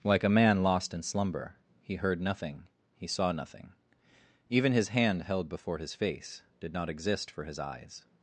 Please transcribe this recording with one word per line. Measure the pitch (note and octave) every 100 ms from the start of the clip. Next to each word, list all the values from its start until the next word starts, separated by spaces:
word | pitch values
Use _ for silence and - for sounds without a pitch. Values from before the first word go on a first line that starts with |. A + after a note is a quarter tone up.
Like | G#2 G2
a | G2+
man | G#2+ A2+ G2
lost | F#2 F#2 -
in | E2+
slumber, | - G2+ G2 D2+ B1+ - _ _
he | -
heard | F#2 F#2+ F2+
nothing, | F2+ G2 D#2+ D2 E2 _ _
he | _ E2+
saw | - F#2
nothing. | D#2+ C2 - - _ _ _ _ _ _ _ _
Even | B2 C3+
his | B2 G2+
hand | A#2+ A#2 F#2
held | - F#2+ D#2
before | F2 - D#2+
his | D#2
face | - G2+ D2 - - _ _
did | G2
not | F2 E2
exist | D#2+ F2+ G2+ -
for | -
his | D#2 D2
eyes. | C#2+ B1+ A1+ - _ _